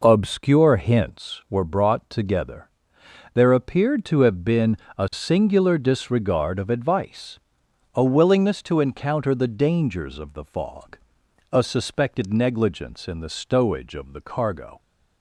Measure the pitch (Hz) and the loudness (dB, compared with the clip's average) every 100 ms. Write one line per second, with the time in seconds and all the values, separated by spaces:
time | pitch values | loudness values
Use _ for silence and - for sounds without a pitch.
0 | 117 110 92 - - 143 160 110 104 117 | 6 4 2 -6 2 4 6 4 2 2
1 | 69 - - - _ 98 85 98 104 117 | 0 -8 -18 -18 _ -4 -2 0 2 0
2 | _ - 98 95 73 - - _ _ _ | _ -6 -2 -2 -4 -12 -20 _ _ _
3 | - - - 120 123 127 - 175 226 285 | -20 -20 -4 4 4 4 2 0 0 0
4 | - 151 123 92 90 117 113 110 - - | 0 2 4 2 0 2 2 0 -6 -6
5 | 95 - - 175 214 196 185 170 127 131 | -6 -6 -2 2 4 2 2 0 0 -2
6 | - 123 101 82 76 92 98 120 123 185 | -2 -2 0 -2 -2 -4 -4 -4 -2 -2
7 | - - - - _ _ _ _ _ - | -4 -16 -20 -20 _ _ _ _ _ -2
8 | 131 139 175 196 196 196 - 165 139 - | 2 4 4 4 2 -2 -2 0 0 -2
9 | 143 151 143 131 127 107 143 170 143 90 | -4 -2 -2 -2 -2 0 0 2 -2 -4
10 | 78 73 76 73 73 80 69 - - - | -8 -10 -14 -14 -12 -10 -10 -12 -20 -20
11 | _ _ _ _ _ 131 120 127 - - | _ _ _ _ _ 0 0 -4 -4 -4
12 | 135 - 98 110 127 113 110 80 64 57 | -2 -2 -2 0 0 0 -2 -2 -14 -14
13 | - 82 80 - - 127 120 71 - 73 | -12 -10 -10 -12 -2 0 0 -2 -8 -14
14 | 67 69 - - 110 82 57 - _ _ | -14 -18 -12 -6 -4 -6 -14 -20 _ _
15 | _ _ | _ _